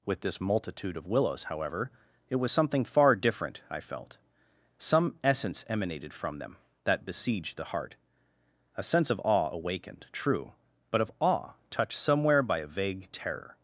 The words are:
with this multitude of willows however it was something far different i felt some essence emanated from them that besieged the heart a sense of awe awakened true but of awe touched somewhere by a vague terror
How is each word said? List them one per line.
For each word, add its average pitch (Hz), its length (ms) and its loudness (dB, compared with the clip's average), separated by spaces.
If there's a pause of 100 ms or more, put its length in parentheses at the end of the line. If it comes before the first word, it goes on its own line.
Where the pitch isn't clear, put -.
with 98 180 -4
this 95 200 -2
multitude 95 560 -2
of 76 80 -10
willows 92 380 0
however 80 480 -4 (380)
it 131 80 0
was 127 140 0
something 143 360 2
far 139 320 6
different 104 520 -2
i 78 120 -6
felt - 360 -12 (640)
some 165 460 2
essence 127 440 2
emanated 85 440 -4
from 73 260 -6
them 58 180 -10 (280)
that 98 200 2
besieged - 520 -2
the 80 80 -8
heart - 320 -6 (800)
a 107 60 -4
sense 165 280 2
of 101 120 0
awe 98 300 2
awakened 90 600 -6
true 101 420 -2 (380)
but 110 100 2
of 110 200 -2
awe 170 300 0 (200)
touched - 260 -2
somewhere 147 460 4
by 95 160 0
a 76 80 -6
vague 95 460 -4
terror - 400 -8 (100)